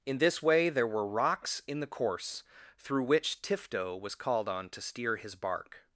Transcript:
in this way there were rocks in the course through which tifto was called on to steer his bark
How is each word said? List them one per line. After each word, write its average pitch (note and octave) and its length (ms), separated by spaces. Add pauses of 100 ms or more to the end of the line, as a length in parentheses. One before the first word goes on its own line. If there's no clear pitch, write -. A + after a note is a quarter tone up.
in C3+ 120
this D#3+ 240
way D#3+ 280
there C3+ 180
were G#2+ 200
rocks B2+ 600
in C#3+ 120
the C#3+ 80
course - 560 (340)
through C#3 260
which D3 400
tifto F#2+ 560
was G2+ 160
called A2 340
on F#2 200
to - 120
steer A#2 360
his G2+ 180
bark - 500 (100)